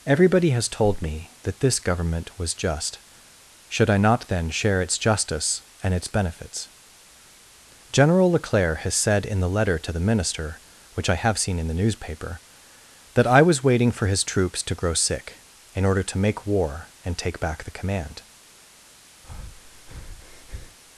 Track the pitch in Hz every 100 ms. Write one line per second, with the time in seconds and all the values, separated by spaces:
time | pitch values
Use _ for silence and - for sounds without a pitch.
0 | - 143 185 180 170 120 - - 107 98
1 | 82 78 82 - - - 135 - - 87
2 | 85 82 82 - 82 - 95 76 - -
3 | - - - - - - - - 110 101
4 | 107 120 - 92 82 - 110 95 90 -
5 | 113 107 - 78 - - - - 95 90
6 | - 110 92 - - - - - - -
7 | - - - - - - - - - -
8 | 147 180 185 170 - 110 85 80 95 -
9 | - 104 - 95 90 101 104 82 - 85
10 | 92 113 90 - 78 82 - - - -
11 | 90 85 117 107 - 87 80 80 110 104
12 | - 78 - 82 - - - - - -
13 | - - 120 131 170 143 135 123 120 -
14 | 95 98 - - 90 - - 90 87 80
15 | - 85 - - - - - - 95 95
16 | 92 95 101 104 101 101 82 78 - -
17 | 92 87 90 - 82 80 - - 90 98
18 | 78 - - - - - - - - -
19 | - - - - - - - - - -
20 | - - - - - - - - -